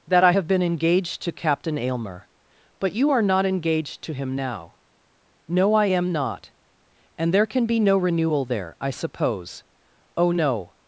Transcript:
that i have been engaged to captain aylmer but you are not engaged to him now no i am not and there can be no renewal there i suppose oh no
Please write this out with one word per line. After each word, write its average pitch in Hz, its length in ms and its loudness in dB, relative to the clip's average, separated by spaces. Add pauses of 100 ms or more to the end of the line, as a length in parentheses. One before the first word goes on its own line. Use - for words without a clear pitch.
that 180 160 4
i 180 80 6
have 175 180 2
been 185 160 2
engaged 170 600 0
to 165 100 -4
captain 151 440 -2
aylmer 117 520 -4 (500)
but 190 140 -2
you 262 180 2
are 254 100 2
not 190 240 2
engaged 160 580 -2
to 156 100 -8
him 131 220 -4
now 120 420 -6 (720)
no 185 240 2
i 214 140 2
am 180 260 0
not 123 380 -4 (680)
and 165 160 0
there 208 140 4
can 240 200 0
be 226 140 0
no 196 160 4
renewal 165 480 0
there 104 340 -4
i 135 120 -4
suppose 120 760 -4 (520)
oh 175 140 2
no 135 440 -2 (120)